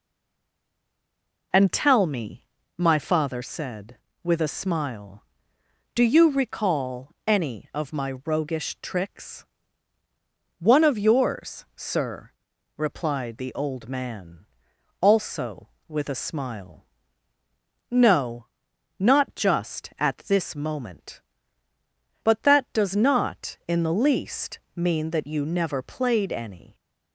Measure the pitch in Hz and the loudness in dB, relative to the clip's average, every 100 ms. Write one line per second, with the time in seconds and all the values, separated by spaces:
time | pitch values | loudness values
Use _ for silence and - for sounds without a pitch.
0 | _ _ _ _ _ _ _ _ _ _ | _ _ _ _ _ _ _ _ _ _
1 | _ _ _ _ _ 185 196 - 294 247 | _ _ _ _ _ 4 4 2 4 4
2 | 170 131 110 110 _ _ _ - 175 156 | 4 -2 -6 -12 _ _ _ 0 2 2
3 | - 170 139 127 - - 139 107 107 - | 2 2 2 -4 -8 -8 -6 -8 -12 -20
4 | _ _ 170 165 156 - 190 165 143 110 | _ _ -2 0 0 -2 -2 -2 -2 -6
5 | 101 95 _ _ _ _ _ _ _ - | -12 -18 _ _ _ _ _ _ _ 2
6 | 240 294 330 269 - - 208 151 127 127 | 4 6 6 4 -2 -2 0 0 -2 -6
7 | 135 _ - 208 156 113 - 147 147 151 | -12 _ 0 0 0 -6 -8 -6 -4 -4
8 | 135 131 160 156 151 160 - - - 180 | -4 -4 -2 -2 -2 -4 -6 -10 -6 -4
9 | 190 - - - _ _ _ _ _ _ | -4 -8 -18 -18 _ _ _ _ _ _
10 | _ _ _ _ _ _ 170 277 311 220 | _ _ _ _ _ _ 4 6 4 2
11 | 208 247 208 98 - - - - - 165 | 2 4 2 -2 -10 -18 -20 -16 -6 -4
12 | 127 101 - _ _ _ _ - 151 - | -4 -6 -14 _ _ _ _ -6 -6 -4
13 | 160 139 120 113 127 - 143 127 117 131 | -4 -2 -6 -6 -8 -4 -6 -6 -6 -6
14 | 127 110 85 85 _ _ _ _ _ _ | -6 -8 -12 -18 _ _ _ _ _ _
15 | 196 220 - - 120 95 - _ _ 151 | 4 4 0 -6 -6 -8 -18 _ _ -4
16 | 143 135 - 156 131 110 90 80 _ _ | -4 -6 -6 -6 -4 -6 -10 -18 _ _
17 | _ _ _ _ _ _ _ _ _ 247 | _ _ _ _ _ _ _ _ _ 4
18 | 240 160 123 120 - _ _ _ _ _ | 6 4 0 -10 -16 _ _ _ _ _
19 | 196 285 277 - 202 139 110 - - - | 4 4 2 0 0 0 -2 -14 -16 -2
20 | 147 - - 196 - 147 151 156 110 78 | -2 -2 0 0 0 -6 -6 -6 -8 -12
21 | - - _ _ _ _ _ _ _ _ | -18 -20 _ _ _ _ _ _ _ _
22 | _ _ - 220 285 285 254 226 196 196 | _ _ 0 4 4 4 2 -2 0 2
23 | 247 262 113 - - - - 170 160 180 | 2 2 0 -6 -14 -12 -2 0 0 2
24 | 277 220 95 - - - _ - 175 160 | 2 0 -4 -10 -12 -14 _ -4 0 0
25 | 156 160 151 151 147 175 170 135 - - | 0 -4 -2 -4 -2 -2 -2 -4 -6 -4
26 | 247 226 190 - 113 90 - _ _ _ | 0 0 -2 -6 -8 -12 -20 _ _ _
27 | _ | _